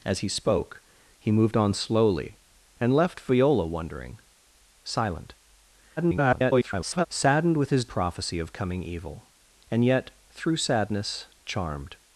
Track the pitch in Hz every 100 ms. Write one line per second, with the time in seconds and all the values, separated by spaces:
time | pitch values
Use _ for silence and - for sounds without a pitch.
0 | - 98 101 - - 98 - - _ _
1 | _ _ 113 107 110 117 104 98 - 110
2 | 110 82 62 - _ _ _ _ 120 135
3 | 175 - - 127 135 127 82 82 80 73
4 | 64 110 _ _ _ _ _ _ - -
5 | 110 82 - - _ _ _ _ _ -
6 | 170 160 139 - 127 127 - 98 - -
7 | 170 - 143 147 170 156 139 139 120 -
8 | 87 92 - 87 80 - 95 90 85 87
9 | 87 - - _ _ _ _ 113 120 131
10 | - _ _ - - 165 - 123 101 101
11 | 104 - - _ - 107 85 73 69 -
12 | _